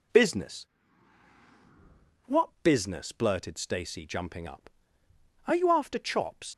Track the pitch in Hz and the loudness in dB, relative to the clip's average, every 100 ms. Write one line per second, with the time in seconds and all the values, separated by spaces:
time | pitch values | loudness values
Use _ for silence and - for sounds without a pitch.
0 | _ 220 226 98 69 - - _ _ _ | _ 6 6 0 -8 -14 -18 _ _ _
1 | _ _ _ - - _ - - - - | _ _ _ -20 -20 _ -20 -20 -20 -20
2 | _ _ - 294 - _ 165 135 95 82 | _ _ 0 0 0 _ 2 2 0 -8
3 | - - 113 92 - 80 - 92 85 - | -10 -2 0 0 -4 -12 -6 -6 -6 -12
4 | 78 95 87 90 82 69 - _ _ _ | -8 -8 -6 -10 -12 -14 -20 _ _ _
5 | _ _ _ _ - 349 359 330 262 233 | _ _ _ _ -2 0 4 2 0 -8
6 | - 226 82 - - | -4 -4 -4 -10 -16